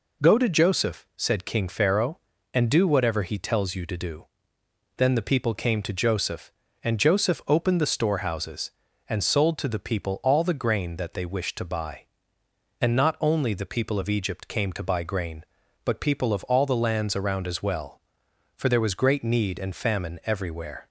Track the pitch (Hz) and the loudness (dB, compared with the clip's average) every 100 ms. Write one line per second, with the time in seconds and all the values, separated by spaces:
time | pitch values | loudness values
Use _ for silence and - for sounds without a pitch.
0 | _ _ 147 233 240 151 175 - 95 - | _ _ 6 6 4 4 4 4 -2 -6
1 | _ - - 104 - 110 92 - 101 101 | _ -8 -2 -2 0 -2 -2 2 2 4
2 | 123 170 _ _ _ 127 120 147 190 143 | 0 -4 _ _ _ 0 4 4 4 4
3 | 120 107 95 101 - 110 98 95 85 90 | 2 0 -2 -4 0 0 0 -4 -6 -6
4 | 87 78 - _ _ _ _ _ _ - | -6 -8 -16 _ _ _ _ _ _ 0
5 | 127 123 - 131 123 107 120 110 101 95 | 2 2 2 0 2 -2 0 0 -2 0
6 | 117 107 - 85 - _ _ _ 117 110 | 0 0 -2 -8 -12 _ _ _ -4 2
7 | 151 202 - 165 - 156 - 180 151 - | 2 2 0 -2 0 2 2 0 -2 -2
8 | 107 98 90 82 82 73 - _ _ _ | -2 0 -2 -4 -8 -10 -12 _ _ _
9 | _ 110 - 143 160 156 135 107 - 107 | _ -2 0 2 2 0 -4 -4 -2 -2
10 | 98 95 131 147 170 143 117 107 87 85 | -2 -2 0 2 0 -2 0 0 -2 -4
11 | 85 - 87 92 - - 85 87 78 71 | -6 -4 -4 -4 -6 -6 -4 -4 -4 -10
12 | _ _ _ _ _ _ _ _ 120 120 | _ _ _ _ _ _ _ _ 0 2
13 | 147 - 151 160 131 98 95 - 110 104 | 2 2 0 2 0 -2 -2 -4 -2 -2
14 | 92 104 95 90 - - 98 90 92 90 | 0 -2 -2 -8 -6 -4 -2 -4 -2 -2
15 | 82 95 85 80 - _ _ _ - 113 | -2 -4 -4 -10 -16 _ _ _ -4 -2
16 | - 139 120 101 - 127 139 120 117 110 | -2 0 0 0 2 0 2 0 0 0
17 | 104 101 98 95 90 85 101 85 71 - | -2 -2 -2 -2 -4 -4 -2 -4 -6 -14
18 | _ _ _ _ _ _ 131 120 110 95 | _ _ _ _ _ _ 2 2 2 2
19 | 127 143 117 120 101 90 95 - 117 104 | 0 2 0 0 0 -2 -6 -4 -2 -2
20 | 85 85 - 101 92 80 78 64 - | -4 -6 -4 -2 -4 -6 -10 -12 -16